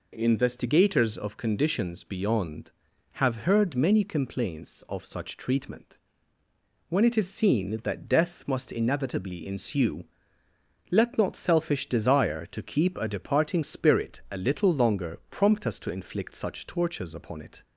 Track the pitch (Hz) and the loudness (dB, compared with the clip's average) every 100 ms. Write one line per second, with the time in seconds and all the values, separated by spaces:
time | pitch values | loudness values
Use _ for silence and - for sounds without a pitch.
0 | _ 110 113 110 123 - 120 151 202 135 | _ -2 2 4 2 0 0 4 4 4
1 | 113 107 104 - 113 104 156 - 90 85 | 2 0 -8 -4 -4 0 0 0 -4 -6
2 | - 92 98 113 85 80 - _ _ _ | -8 -4 0 0 -2 -6 -14 _ _ _
3 | _ - 131 117 165 208 196 123 160 214 | _ -2 -2 0 2 2 2 2 4 2
4 | 196 147 131 - 107 80 - - - 98 | 2 -2 -2 -2 -4 -4 -10 -12 -6 -8
5 | - 90 85 - - 135 - - - - | -6 -8 -8 -8 -2 -2 -2 -14 -16 -20
6 | _ _ _ _ _ _ _ _ _ 180 | _ _ _ _ _ _ _ _ _ 2
7 | 233 233 190 - 214 120 92 110 107 87 | 4 2 -2 2 4 4 2 -4 -4 -6
8 | - 131 175 - - 127 - - 117 139 | 2 2 2 -4 -4 -4 -2 -2 0 0
9 | 131 107 95 87 95 98 - 143 113 76 | -2 -4 -4 -8 -6 -2 0 2 0 0
10 | - _ _ _ _ _ _ _ _ 185 | -12 _ _ _ _ _ _ _ _ 2
11 | 240 - 190 - - 165 - 143 - 120 | 2 2 0 0 2 2 2 -4 0 2
12 | 110 139 95 78 90 - - 143 180 180 | 4 4 2 -2 -6 -10 -4 0 0 0
13 | 107 101 - 143 156 175 147 - 156 110 | -4 -4 0 0 2 0 -2 2 4 4
14 | - - - 98 98 107 196 147 120 98 | 0 -10 -10 -4 -2 2 2 4 2 2
15 | 87 82 _ - 202 214 - - - 92 | -4 -8 _ 0 2 4 0 -4 -4 -6
16 | - 101 92 - 92 - - 170 170 - | -6 -8 -6 -6 -6 -8 -8 -4 -4 -4
17 | 87 71 - 80 76 - _ | -8 -8 -10 -10 -10 -16 _